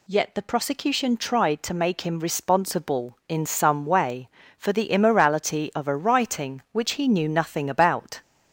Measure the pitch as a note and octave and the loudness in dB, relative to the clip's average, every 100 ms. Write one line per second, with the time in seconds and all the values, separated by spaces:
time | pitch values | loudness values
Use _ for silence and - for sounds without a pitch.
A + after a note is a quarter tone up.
0 | - G3 - - - A#3+ - C#4 D4 C#4 | 0 0 0 -6 -4 -4 -4 -4 -4 -2
1 | C4 A#3 - A#3+ E3+ D3+ - F3 E3+ F3+ | -2 -2 0 2 2 0 -4 -2 -2 -2
2 | E3+ E3 E3 - - F#3 F#3+ F3+ D3+ C3+ | -6 -4 -4 -4 2 2 2 -4 -2 -4
3 | B2 _ - D#3+ D#3 - D#3+ D3 D3 F#3 | -4 _ -6 -4 -4 2 2 2 0 0
4 | C#3 B2 B2+ _ - _ - G3+ G#3+ F#3+ | 0 -6 -12 _ -20 _ -2 -2 0 4
5 | A3 G#3+ D3+ D3+ - D#3 D3+ D#3+ C#3+ C#3+ | 4 6 4 4 -2 -6 -4 -6 -4 -2
6 | F#3+ B3+ A3+ - C3+ C3+ _ G#3+ A#3 - | 2 2 0 -4 -8 -10 _ -4 -4 -2
7 | C#4 F#3+ D#3 D#3 D#3+ D#3+ C#3+ C3+ E3+ B2+ | 2 2 2 0 0 -4 -2 4 4 4
8 | - - _ _ _ | -6 -18 _ _ _